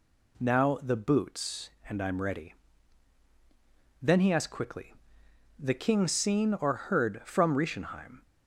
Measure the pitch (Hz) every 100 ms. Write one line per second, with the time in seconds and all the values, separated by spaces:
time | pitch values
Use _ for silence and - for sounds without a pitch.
0 | _ _ _ _ 123 123 139 139 127 120
1 | 104 143 85 - - - - _ - 104
2 | 95 92 98 87 80 - _ _ _ _
3 | _ _ _ _ _ _ _ _ _ _
4 | 127 180 190 160 - - 123 - - -
5 | - - - - _ - 135 127 - 214
6 | 175 - 208 202 220 202 143 123 - 180
7 | 113 101 - - 170 135 156 - - 78
8 | 78 - _ _